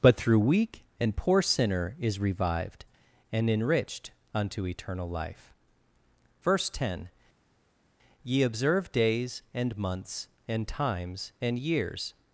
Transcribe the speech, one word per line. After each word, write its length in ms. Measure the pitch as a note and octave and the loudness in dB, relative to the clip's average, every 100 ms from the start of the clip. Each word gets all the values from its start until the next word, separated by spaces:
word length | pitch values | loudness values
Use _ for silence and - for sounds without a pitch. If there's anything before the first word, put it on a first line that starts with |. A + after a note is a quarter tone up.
But 160 | C3 A#2 | 8 6
through 220 | - A2+ | 4 6
weak 420 | A2 F#3 A3+ - _ _ | 6 2 0 -6 _ _
and 160 | A2+ | -2
poor 260 | - - F#3+ | 0 2 2
sinner 540 | - - A2+ F#2 F2 D3 | 2 0 2 2 -2 -2
is 200 | A#2 G2 | -4 0
revived 680 | G2+ F#2 F2+ E2+ F2+ - - _ _ _ _ | -2 0 0 0 -4 -10 -20 _ _ _ _
and 180 | A2 A2+ | -2 0
enriched 640 | G#2+ A#2 D#3+ - - - _ _ | 0 2 0 -2 -12 -16 _ _
unto 320 | G#2+ G2+ - | -4 -4 -4
eternal 420 | F#2 F2+ - F#2 F2 | -6 -6 -8 -6 -6
life. 460 | E2+ E2 - - _ _ _ _ _ _ _ _ _ | -6 -8 -10 -20 _ _ _ _ _ _ _ _ _
VERSE 280 | F3 F#3+ - | 0 0 -2
ten. 380 | - A#2+ F2+ F2+ _ _ _ _ _ _ _ _ _ _ _ | -4 -4 -4 -8 _ _ _ _ _ _ _ _ _ _ _
Ye 220 | B2 C3 | -2 2
observe 480 | B2+ A2+ C3+ F#3 F3+ | 2 2 2 0 0
days, 500 | B2 A2+ A2+ B2 - _ | 2 2 2 -4 -10 _
and 240 | B2 B2 G2+ | -4 -4 -2
months, 520 | F#2+ F#2 G2 - - _ - | -4 -4 -8 -12 -12 _ -4
and 200 | A2+ G#2+ | -4 -2
times, 640 | - C#3+ F2+ F2+ F#2 - _ | -2 -2 -2 -6 -8 -12 _
and 160 | A#2+ B2 | -4 -2
years. 560 | D3 D#3+ E2+ - - _ _ | 0 0 -2 -6 -12 _ _